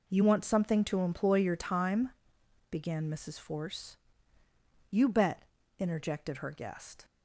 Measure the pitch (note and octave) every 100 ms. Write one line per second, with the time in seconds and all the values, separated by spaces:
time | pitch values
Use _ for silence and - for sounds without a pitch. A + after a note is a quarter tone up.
0 | _ F#3+ G#3 G#3 - G#3+ G#3 G#3+ G#3 F#3+
1 | F3+ E3+ G3 G3 F#3 E3+ - F3+ F#3 G#3
2 | B3+ _ _ _ _ _ _ D#3+ E3+ D#3+
3 | D#3 D#3 - - - D3+ D#3+ - - -
4 | _ _ _ _ _ _ _ _ _ G3
5 | C4 G#3+ F#3 - _ _ _ _ F3+ D#3+
6 | D#3+ D3 - C3+ C#3 D3+ G#2+ - - -
7 | - _